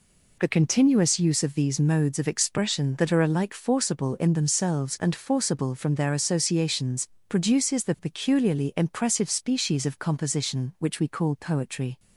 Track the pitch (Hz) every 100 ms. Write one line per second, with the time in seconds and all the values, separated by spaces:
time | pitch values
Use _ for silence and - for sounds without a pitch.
0 | _ _ _ _ 175 170 156 - 269 247
1 | 165 - 170 151 151 151 143 139 147 160
2 | 147 143 151 - - - 208 - 139 131
3 | 160 170 156 160 202 - - 262 - 151
4 | 135 - 170 160 151 - 185 151 135 -
5 | 180 - - 269 - 147 135 131 151 147
6 | 143 147 - 175 - 170 160 - 131 127
7 | - - _ 190 185 269 - 262 - 160
8 | 160 - - 277 233 143 139 - 170 -
9 | 233 - 196 - - 254 - 147 139 -
10 | - 147 147 151 - 135 127 _ 156 -
11 | 156 - 160 147 - 147 127 - 127 131
12 | _